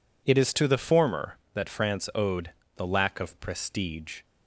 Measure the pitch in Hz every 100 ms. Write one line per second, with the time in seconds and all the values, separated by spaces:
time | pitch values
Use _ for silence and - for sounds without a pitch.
0 | _ _ - 131 131 - 147 127 - 165
1 | 151 80 - - _ 107 98 - 107 98
2 | - - 101 90 85 _ _ - 90 98
3 | 98 - 87 _ - 90 - - 90 80
4 | 78 - _ _